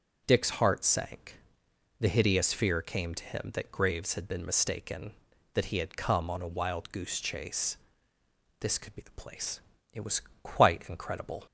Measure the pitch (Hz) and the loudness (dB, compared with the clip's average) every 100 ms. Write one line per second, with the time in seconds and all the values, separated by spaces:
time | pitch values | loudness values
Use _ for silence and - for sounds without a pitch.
0 | _ _ - 123 - - 107 90 - - | _ _ 4 6 6 2 2 4 0 0
1 | - - - - - _ _ _ _ _ | -2 -12 -18 -20 -20 _ _ _ _ _
2 | 107 104 104 92 - - 104 85 - - | 2 4 6 4 2 2 2 2 -2 -4
3 | 85 85 - - 104 - - - 95 85 | -4 -6 -6 -6 -4 -6 -6 0 0 2
4 | - - 98 92 85 - - 85 - - | -4 -6 -4 -6 -2 0 0 -2 -6 -8
5 | 107 - _ _ _ - - 98 82 - | -10 -14 _ _ _ -2 0 -2 -2 -4
6 | - 92 82 87 87 87 90 87 - 101 | 2 2 2 -4 -4 -2 -2 -2 -6 -8
7 | 87 - - - - - - - _ _ | -6 -4 -4 -6 -6 -4 -4 -6 _ _
8 | _ _ _ _ _ _ - - - - | _ _ _ _ _ _ -4 -4 -6 -16
9 | - - - - - - - _ _ 110 | -16 -16 -16 -10 -8 -8 -16 _ _ -10
10 | 107 - - - - - 101 85 - 90 | -4 -6 -6 -16 -12 6 6 6 -8 -10
11 | - 90 - - - | -6 -6 -6 -8 -8